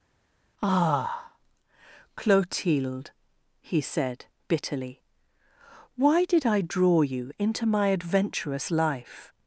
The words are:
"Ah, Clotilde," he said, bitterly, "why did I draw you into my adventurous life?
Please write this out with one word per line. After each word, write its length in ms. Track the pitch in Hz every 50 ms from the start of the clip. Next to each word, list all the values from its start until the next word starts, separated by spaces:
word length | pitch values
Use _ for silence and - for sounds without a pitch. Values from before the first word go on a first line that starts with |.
| _ _ _ _ _ _ _ _ _ _ _ _ -
"Ah, 680 | 190 185 185 175 160 147 139 - - - - - - _ _ _ _ _ _ _ _ _ _ - - - - - _ _
Clotilde," 960 | - - 214 196 196 185 185 - - - 180 156 139 131 131 127 131 139 - _ _ _ _ _ _ _ _ _ _
he 220 | _ - 190 156
said, 460 | 135 - - 165 139 127 123 _ - _ _ _ _ _
bitterly, 520 | 170 151 - - 147 135 131 127 127 _ _ _ _ _ _ _ _ _ _ _ _ _ - - - - - _ _
"why 300 | 247 262 294 311 349 359
did 200 | - 359 330 -
I 160 | 240 214 202
draw 400 | 180 165 - 180 185 180 175 165
you 300 | 151 135 131 127 123 131 - -
into 260 | 202 220 220 - 233
my 220 | 220 214 208 202
adventurous 840 | 196 196 180 175 170 180 190 196 - - - - 156 139 139 - -
life? 640 | 170 160 160 156 143 123 - - - - - - _ _ _